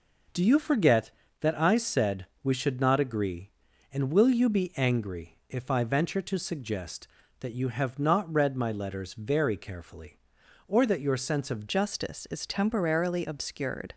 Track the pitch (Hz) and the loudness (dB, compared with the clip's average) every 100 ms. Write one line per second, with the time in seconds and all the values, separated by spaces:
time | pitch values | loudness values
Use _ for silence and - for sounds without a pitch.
0 | _ _ _ - 190 294 - 262 160 113 | _ _ _ 0 4 4 4 4 6 6
1 | - _ _ _ 151 147 165 226 - - | 2 _ _ _ -2 2 4 4 2 0
2 | 104 98 95 _ 135 127 143 127 131 135 | 0 0 -8 _ -2 0 -2 0 2 4
3 | 135 113 98 87 95 _ _ _ _ 139 | 2 0 -2 -4 -12 _ _ _ _ -4
4 | 135 170 254 240 247 208 180 - 127 120 | 2 4 6 4 4 2 0 0 2 2
5 | 104 87 82 _ _ 127 - 131 117 139 | -2 -8 -10 _ _ -8 -2 0 2 0
6 | 170 190 185 185 - 156 110 101 82 - | 0 -4 -4 -6 -4 -8 -4 -4 -6 -14
7 | - _ _ _ 127 117 131 113 135 127 | -18 _ _ _ -8 -2 -2 0 -4 0
8 | 151 185 165 151 143 131 117 104 98 95 | 2 2 2 2 2 0 -2 -2 -4 -6
9 | 92 - 107 147 143 98 - 90 - 82 | -8 -10 -2 0 2 -2 -6 -12 -14 -16
10 | 80 _ _ _ _ _ _ 208 254 170 | -18 _ _ _ _ _ _ 0 2 0
11 | 139 131 - 147 135 110 104 285 302 - | 0 -2 -2 -4 -2 -8 -2 -2 -2 -4
12 | - - - 160 - - 208 220 170 160 | -8 -8 -12 -10 -6 -2 0 0 0 0
13 | 175 175 - 147 - - 135 - - | 0 -2 -4 -8 -10 -6 -6 -6 -10